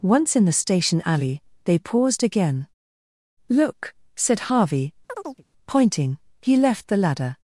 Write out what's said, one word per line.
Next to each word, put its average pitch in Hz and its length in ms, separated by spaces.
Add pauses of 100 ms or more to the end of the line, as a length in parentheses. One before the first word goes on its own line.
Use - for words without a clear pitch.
Once 254 320
in 220 100
the 170 60
station 170 520
alley, 143 380 (240)
they 170 120
paused 247 460
again. 151 420 (840)
"Look!" 277 440 (220)
said - 320
Harvey, 151 480 (720)
pointing; 165 520 (220)
"he 262 160
left 262 300
the 208 100
ladder." 143 400 (180)